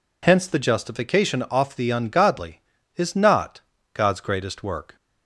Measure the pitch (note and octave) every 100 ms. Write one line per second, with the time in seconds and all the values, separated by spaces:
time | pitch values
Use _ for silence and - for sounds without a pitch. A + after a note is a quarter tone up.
0 | _ _ - F#3 F#3 D3 B2 A2 - A2+
1 | A#2+ F#3+ F#3+ C3 A#2 B2+ C#3 - A#2+ A#2+
2 | A2+ D#3+ G3+ C3+ E2+ E2 _ _ _ -
3 | F3 G3 G#3 D3 F#2 - _ _ _ -
4 | G#2 F#2+ - G2 F#2 - G#2 D#2+ - _
5 | _ _